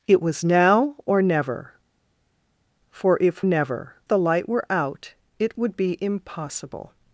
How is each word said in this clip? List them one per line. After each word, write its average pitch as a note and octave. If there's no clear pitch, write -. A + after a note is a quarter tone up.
It F#3+
was E3
now F#3
or G3
never, D3+
for -
if F3
never D3+
the G#3
light E3+
were A#3
out D3+
it A3
would A3+
be F#3
impossible. F3+